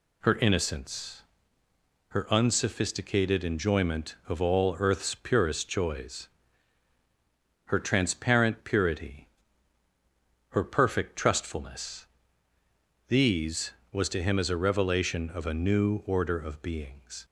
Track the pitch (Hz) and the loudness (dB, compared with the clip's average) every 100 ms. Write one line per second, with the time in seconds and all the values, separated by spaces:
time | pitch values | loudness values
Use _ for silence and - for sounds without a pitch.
0 | _ _ 117 107 110 90 - 76 67 - | _ _ 2 4 4 4 0 -6 -10 -12
1 | - - _ _ _ _ _ _ _ _ | -12 -16 _ _ _ _ _ _ _ _
2 | _ 104 - 107 120 - 110 - 107 - | _ -6 0 2 4 2 -2 -2 -4 -4
3 | - 104 95 95 87 82 104 98 87 78 | -2 0 2 0 0 -2 2 2 2 -2
4 | 78 - - 82 87 95 95 87 98 95 | -8 -16 -8 -2 2 2 2 2 0 2
5 | - - - 123 82 73 - - 85 69 | -2 -8 0 2 2 -2 -4 -2 -2 -4
6 | 64 - - _ _ _ _ _ _ _ | -10 -16 -18 _ _ _ _ _ _ _
7 | _ _ _ _ _ _ - 98 - 101 | _ _ _ _ _ _ -2 -2 2 2
8 | 90 - - 120 113 107 - 110 90 78 | 2 -2 2 4 4 0 -2 2 2 0
9 | 73 69 - _ _ _ _ _ _ _ | -8 -14 -20 _ _ _ _ _ _ _
10 | _ _ _ _ _ 107 90 - 123 - | _ _ _ _ _ -2 0 2 2 0
11 | 85 - 120 95 - 80 69 71 - - | -4 0 0 0 -4 -10 -10 -12 -12 -14
12 | - _ _ _ _ _ _ _ _ _ | -20 _ _ _ _ _ _ _ _ _
13 | _ 127 131 87 80 80 - - _ 98 | _ 4 4 2 -2 -4 -8 -12 _ -4
14 | 95 98 87 98 87 87 98 101 95 92 | -2 0 0 0 0 0 0 2 2 2
15 | 90 87 82 85 82 80 92 104 104 104 | 0 -4 -6 -6 -4 -2 2 2 2 0
16 | - 92 87 85 78 73 85 80 71 71 | -2 0 0 -2 -4 -8 -6 -6 -8 -16
17 | _ - - | _ -18 -16